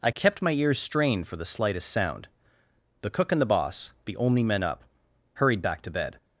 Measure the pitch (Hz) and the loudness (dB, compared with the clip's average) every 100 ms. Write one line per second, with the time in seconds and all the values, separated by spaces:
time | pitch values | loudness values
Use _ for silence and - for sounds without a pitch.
0 | 120 - 202 - 180 147 147 135 - 151 | 0 2 0 2 0 2 2 2 0 2
1 | 147 101 85 82 80 - 107 90 - 113 | 2 0 -4 -6 -6 -2 0 0 -2 0
2 | 90 58 - _ _ _ _ _ _ _ | -2 -4 -14 _ _ _ _ _ _ _
3 | 104 - 180 160 117 98 71 - - _ | -6 -2 0 2 4 2 0 -6 -8 _
4 | - 95 123 123 113 101 87 64 - _ | -10 -2 2 4 2 2 -2 -4 -14 _
5 | _ _ _ - 135 110 87 80 - 85 | _ _ _ 0 2 2 -2 -6 -6 -6
6 | 69 - _ _ | -6 -8 _ _